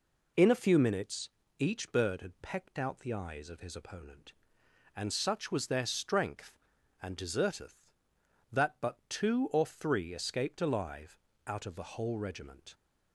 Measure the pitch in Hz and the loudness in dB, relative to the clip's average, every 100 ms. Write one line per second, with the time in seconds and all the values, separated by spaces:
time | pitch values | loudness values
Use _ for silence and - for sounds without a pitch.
0 | _ _ _ - 196 240 - 170 120 95 | _ _ _ 6 8 8 6 8 6 2
1 | - - - _ _ _ 143 226 - 120 | -4 -8 -10 _ _ _ 0 0 0 2
2 | 110 92 95 - - 190 - - 131 - | 2 0 -10 -14 -8 -8 -6 -4 -4 -4
3 | 123 107 87 76 76 82 92 82 - 90 | -4 -4 -4 -8 -10 -12 -10 -10 -12 -14
4 | 71 69 - _ _ _ _ _ _ - | -14 -18 -20 _ _ _ _ _ _ -6
5 | 101 - - 208 - 151 - 127 120 - | -2 0 0 -2 -2 -4 0 0 0 -4
6 | - 196 117 71 - _ _ _ _ _ | 0 2 2 -4 -18 _ _ _ _ _
7 | 95 92 90 98 196 - 62 _ _ _ | -10 -8 -4 0 0 -2 -16 _ _ _
8 | _ _ _ _ _ 117 151 _ 120 - | _ _ _ _ _ 0 0 _ -4 -4
9 | _ - 214 240 262 156 160 - 156 120 | _ -2 2 2 2 2 0 -2 0 0
10 | 85 85 - 127 143 - 165 117 82 71 | 0 -6 -4 -2 -4 -2 0 0 -2 -8
11 | 78 - _ _ - 104 101 87 92 - | -14 -20 _ _ -8 -6 -6 -10 -10 -4
12 | 117 113 101 - 69 67 - - _ _ | -4 -2 -4 -6 -14 -16 -20 -20 _ _
13 | _ | _